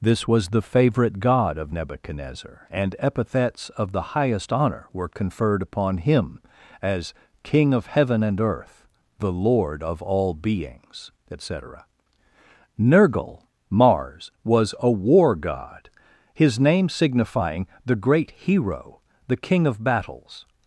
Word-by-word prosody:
This 115 Hz, -1 st, +1 dB
was 115 Hz, -6 st, +2 dB
the 115 Hz, 0 st, 0 dB
favorite 120 Hz, -4 st, +2 dB
god 125 Hz, -7 st, +2 dB
of 80 Hz, +1 st, -9 dB
Nebuchadnezzar, 75 Hz, -4 st, -11 dB
and 95 Hz, -1 st, -3 dB
epithets 130 Hz, -2 st, -2 dB
of 105 Hz, -3 st, -5 dB
the 95 Hz, +7 st, -6 dB
highest 125 Hz, -, -1 dB
honor -, -, -1 dB
were 90 Hz, -2 st, -7 dB
conferred 100 Hz, +3 st, -2 dB
upon 95 Hz, 0 st, -3 dB
him, 85 Hz, -, 0 dB, 0.4 s
as 95 Hz, -4 st, -4 dB, 0.3 s
"King 145 Hz, -2 st, +3 dB
of 125 Hz, -, -1 dB
heaven 125 Hz, -7 st, +2 dB
and 105 Hz, -2 st, -1 dB
earth," 110 Hz, -2 st, -4 dB, 0.3 s
the 100 Hz, -3 st, -2 dB
"Lord 90 Hz, -6 st, 0 dB
of 80 Hz, 0 st, -6 dB
all 95 Hz, -1 st, -1 dB
beings," 85 Hz, 0 st, -7 dB, 0.2 s
et -, -, -14 dB
cetera. -, -, -11 dB, 0.9 s
Nergal 180 Hz, -, +4 dB, 0.3 s
(Mars) 120 Hz, +4 st, +3 dB
was 115 Hz, -2 st, +3 dB
a 120 Hz, -, +2 dB
war 120 Hz, -, +5 dB
god, 75 Hz, -, -9 dB, 0.4 s
his 140 Hz, -6 st, +3 dB
name 175 Hz, +6 st, +4 dB
signifying 115 Hz, -, -1 dB, 0.2 s
"the 125 Hz, 0 st, 0 dB
great 140 Hz, +9 st, +1 dB
Hero," 185 Hz, -1 st, -3 dB, 0.3 s
"the 125 Hz, -, -1 dB
King 180 Hz, +2 st, +1 dB
of 115 Hz, -6 st, -1 dB
battles." 115 Hz, -5 st, -4 dB
110 Hz, 135 wpm, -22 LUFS, 95-125 Hz, 0.9 s, war